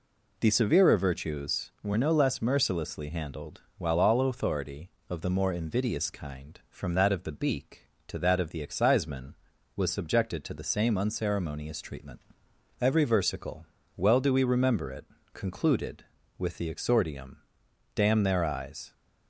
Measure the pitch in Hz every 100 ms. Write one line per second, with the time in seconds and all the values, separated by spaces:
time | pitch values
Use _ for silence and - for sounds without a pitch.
0 | _ _ _ _ 113 - 107 165 185 104
1 | 92 85 80 76 71 - - _ 104 104
2 | 143 160 135 - 117 139 - 87 76 -
3 | 73 82 73 67 78 - _ _ 85 85
4 | 98 120 131 120 98 76 71 69 87 _
5 | _ 87 90 92 95 87 80 117 131 73
6 | - - 73 67 69 - _ - 92 87
7 | 101 95 - 73 147 80 - - _ _
8 | - 80 87 92 82 82 73 - 123 127
9 | 78 67 67 - _ _ _ - 92 -
10 | 82 117 110 82 - 73 - 104 117 101
11 | 104 - 104 101 85 76 76 76 - -
12 | 73 - _ _ _ _ _ _ 127 151
13 | 139 110 90 82 - 73 78 _ _ -
14 | 95 127 135 131 127 123 131 104 69 67
15 | - - _ - 98 - 165 107 69 64
16 | - _ _ - 90 - 82 76 - 120
17 | 80 69 67 - _ _ _ _ _ -
18 | 104 110 98 92 80 69 67 71 - _
19 | _ _